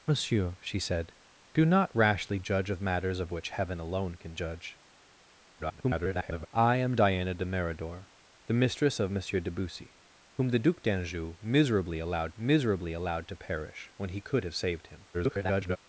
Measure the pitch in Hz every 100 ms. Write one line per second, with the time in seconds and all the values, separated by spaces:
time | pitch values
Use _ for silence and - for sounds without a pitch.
0 | - 147 - 110 90 90 - 101 - 85
1 | 82 - - - - - 160 185 190 117
2 | 107 98 - 101 95 98 95 90 95 90
3 | 92 92 85 85 - - 92 87 82 92
4 | 95 87 85 82 82 80 - - - -
5 | - - _ - - - 87 - 127 82
6 | 87 90 - 85 80 - 117 127 127 120
7 | 101 92 92 90 92 92 85 78 80 90
8 | 98 - - - - 117 123 - 143 -
9 | 95 98 - 95 87 87 90 - - -
10 | - - - - 127 120 135 180 117 95
11 | 87 85 82 82 104 139 147 104 87 80
12 | 82 87 82 - 120 156 123 95 82 82
13 | 90 82 80 95 - 80 76 - - -
14 | 95 98 - 131 92 - 92 85 - 80
15 | - 87 87 98 95 98 90 90